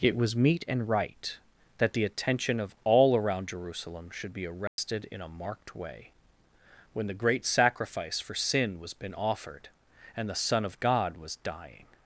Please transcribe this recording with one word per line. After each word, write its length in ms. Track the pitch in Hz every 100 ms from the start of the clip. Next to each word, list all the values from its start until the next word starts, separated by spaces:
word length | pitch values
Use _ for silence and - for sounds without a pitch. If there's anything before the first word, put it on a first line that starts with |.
It 140 | 117
was 200 | 117 113
meet 300 | 117 135 165 -
and 220 | 127 113
right 480 | 107 85 - - - _ _ _ -
that 160 | 113
the 100 | 120
attention 560 | 104 - - 127 - 117
of 160 | 101 -
all 320 | 110 117 135
around 320 | 120 104 92 95
Jerusalem 600 | 87 87 85 - 85 85
should 220 | - 101
be 140 | 95 87
arrested 600 | 87 101 - - 107 -
in 100 | 101
a 60 | 82
marked 480 | 82 85 107 -
way, 340 | - 82 57 - _ _ _ _ _ - - -
when 120 | 110
the 80 | 104
great 320 | 98 117 127
sacrifice 720 | - - 120 - 110 - 82 -
for 140 | -
sin 460 | - - 139 117 87
was 160 | 85
been 180 | - 98
offered 560 | 85 107 107 - 69 - _ _ - - -
and 100 | 107
the 80 |
Son 300 | 90 - 113
of 140 | 104 -
God 380 | 120 123 90 80
was 200 | 78 -
dying. 480 | 101 82 80 55 - -